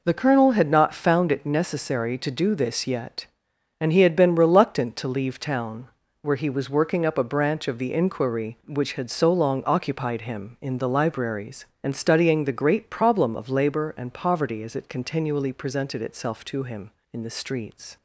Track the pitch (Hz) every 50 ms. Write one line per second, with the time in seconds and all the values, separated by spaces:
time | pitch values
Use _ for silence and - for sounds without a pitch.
0 | _ 170 165 - - 262 269 269 269 269 240 208 160 143 151 156 156 - - -
1 | - 196 165 175 180 165 143 - - 151 147 151 175 - - 143 - - 139 120
2 | 117 117 127 127 - 143 127 123 165 208 214 151 127 117 - - - 131 127 117
3 | 117 - _ - - _ _ _ _ _ _ _ _ _ _ _ 156 160 156 190
4 | 190 175 160 165 185 180 170 165 165 165 175 190 226 226 - - 123 117 - -
5 | - 131 127 135 131 131 123 - - 151 139 123 117 110 110 113 127 - _ _
6 | _ _ _ _ - 147 143 123 156 147 123 139 131 120 139 147 156 156 - 175
7 | 165 156 - 143 127 117 143 143 147 147 156 147 - - 123 117 127 127 - 160
8 | 175 185 - - 143 127 117 113 110 110 110 _ _ - 147 143 143 - - -
9 | 127 117 - - 170 165 180 180 156 139 135 135 - - 151 180 - - 139 -
10 | 123 120 120 110 107 123 117 104 95 110 120 _ - 139 127 123 131 123 127 139
11 | 151 165 151 131 123 117 110 104 104 123 131 - - _ _ _ - 135 135 -
12 | - - 160 160 170 165 156 156 147 143 120 - 135 147 185 214 - _ - -
13 | 226 233 233 202 147 117 110 - - 123 131 135 143 147 143 156 151 156 - -
14 | 123 123 _ - - 180 180 160 147 117 113 107 107 117 - 139 - _ - -
15 | - - - 160 160 151 147 143 139 135 127 - - 135 131 139 139 139 - 120
16 | 110 - - - - 120 113 - - - - 139 131 123 117 104 95 104 _ _
17 | _ _ - 120 113 113 - - - - 135 123 110 - _ - - - - _